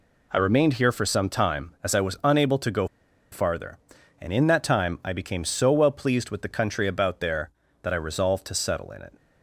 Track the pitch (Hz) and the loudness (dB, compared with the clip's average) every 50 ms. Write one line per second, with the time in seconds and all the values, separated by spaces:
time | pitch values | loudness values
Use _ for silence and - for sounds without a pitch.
0 | _ _ _ _ _ _ - 95 95 95 110 135 160 156 131 113 123 123 - - | _ _ _ _ _ _ 0 2 4 4 4 6 4 4 4 4 2 2 2 2
1 | 107 - - 110 98 92 - - 107 87 76 69 69 82 _ _ - 92 - 101 | -2 0 2 0 0 0 2 2 2 2 2 -2 -6 -10 _ _ -4 0 0 0
2 | 95 95 95 - - 143 147 147 147 135 135 135 - 120 95 104 95 95 _ _ | 0 0 -4 0 2 2 4 4 4 2 0 0 -2 -2 -2 0 -2 -2 _ _
3 | _ _ _ _ _ _ - - 101 87 85 82 - - - _ _ _ - - | _ _ _ _ _ _ -6 -2 -2 -2 -2 -4 -8 -12 -16 _ _ _ -20 -20
4 | _ _ _ _ - 82 92 120 151 160 165 156 - - 135 107 90 87 85 - | _ _ _ _ -8 -2 0 2 4 4 2 2 2 0 0 2 2 0 -4 -4
5 | - 95 92 92 95 - 95 87 85 - - - 123 127 147 151 151 143 139 - | -6 -6 -6 -6 -6 -4 -6 -4 -4 -4 -2 2 2 4 4 6 4 2 2 0
6 | - 139 123 123 - - 107 101 - 101 - - 113 104 - - 104 98 90 92 | -2 0 0 0 -2 -4 -8 -8 -8 -8 -4 -2 -2 -2 -2 -2 -2 -2 0 0
7 | 98 92 85 _ 90 82 80 78 76 - _ _ _ _ _ _ - 90 90 85 | 0 -2 0 _ -4 -4 -2 -4 -6 -8 _ _ _ _ _ _ -6 -4 -4 -4
8 | 78 78 80 - 95 92 95 95 - - 95 - - - 87 - - 50 50 50 | -4 -6 -2 0 0 0 0 0 -4 -8 -6 -6 -4 -4 -4 -6 -6 -12 -16 -18
9 | 50 - - _ _ _ _ _ | -18 -20 -20 _ _ _ _ _